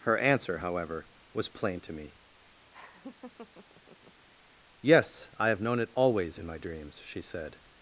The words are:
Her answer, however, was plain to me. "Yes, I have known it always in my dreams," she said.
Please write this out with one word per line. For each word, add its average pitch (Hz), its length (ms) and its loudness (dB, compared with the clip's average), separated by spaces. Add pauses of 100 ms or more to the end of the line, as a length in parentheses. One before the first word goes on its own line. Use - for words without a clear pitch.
Her 113 140 4
answer, 117 420 2
however, 82 500 -4 (260)
was 110 160 -4
plain 90 320 -4
to - 100 -14
me. 76 240 -12 (2750)
"Yes, - 560 6
I 110 100 4
have 104 140 2
known 120 180 2
it 113 160 0
always 107 420 2
in 82 80 -10
my 82 140 -8
dreams," 78 440 -10
she - 200 -12
said. 82 360 -10 (240)